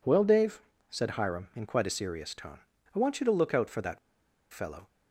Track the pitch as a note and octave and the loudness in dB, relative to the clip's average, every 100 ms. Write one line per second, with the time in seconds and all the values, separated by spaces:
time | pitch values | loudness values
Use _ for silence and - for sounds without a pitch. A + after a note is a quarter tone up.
0 | - E3+ G#3 G#3+ A3 - _ _ _ - | 4 4 6 4 4 -4 _ _ _ -4
1 | A#2 - G2 F2 G2 A#2+ G#2+ B2+ G2 - | -4 0 -2 -2 -8 -12 -2 0 0 -4
2 | F#2+ E2 D2 - E2 C#2+ _ _ _ G3 | -6 -6 -10 -12 -14 -16 _ _ _ 0
3 | C4+ C#4 B3 G3 D#3 C#3 G#2+ A2+ F#2 - | 0 2 0 2 2 2 0 -4 -6 -10
4 | _ _ _ _ _ - F2 D2+ F#2+ _ | _ _ _ _ _ -10 -10 -10 -18 _
5 | _ | _